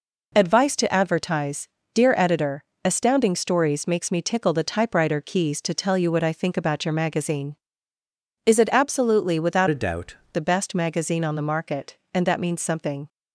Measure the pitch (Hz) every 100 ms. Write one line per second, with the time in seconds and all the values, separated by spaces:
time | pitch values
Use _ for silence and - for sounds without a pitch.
0 | _ _ _ 214 185 220 277 - 226 190
1 | 190 170 - 156 143 147 - _ _ -
2 | 254 - 175 165 143 139 _ _ 185 -
3 | 233 277 226 180 - 175 160 147 - 170
4 | - 175 - 233 190 160 156 - 233 175
5 | 160 151 - 190 160 147 - 160 202 190
6 | 170 165 160 160 180 180 165 151 165 156
7 | 160 156 147 147 139 147 _ _ _ _
8 | _ _ _ _ - 226 214 247 277 -
9 | 240 214 185 160 170 185 185 143 101 85
10 | - - _ 170 156 180 - 180 165 165
11 | 156 165 160 151 151 156 - 143 - -
12 | _ 185 180 175 175 170 - 160 151 139
13 | 151 _ _